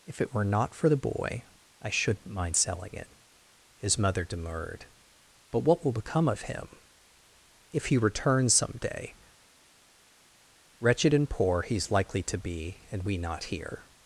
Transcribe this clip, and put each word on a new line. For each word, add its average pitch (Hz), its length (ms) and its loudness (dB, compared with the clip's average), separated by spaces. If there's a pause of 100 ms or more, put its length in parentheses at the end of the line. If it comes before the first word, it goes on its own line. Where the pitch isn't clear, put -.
"If - 160 -10
it - 120 -4
were 104 120 0
not 104 300 0
for - 140 2
the 147 80 6
boy, - 480 -4 (360)
I - 80 -6
shouldn't - 380 -2
mind 87 300 -2
selling - 380 -2
it," 82 160 -12 (680)
his - 200 0
mother 95 280 2
demurred. 82 640 -8 (640)
"But 117 100 2
what 156 220 4
will 139 100 0
become 151 360 0
of - 140 -2
him, - 260 -10 (1040)
if - 140 -2
he 139 100 4
returns 127 560 2
some - 280 2
day, - 340 -8 (1600)
wretched 120 340 4
and 147 160 4
poor 90 320 2
he's - 300 -2
likely 98 320 2
to - 140 -4
be 87 540 -8
and 95 120 -6
we 95 180 -2
not 82 260 -4
here?" - 440 -8 (200)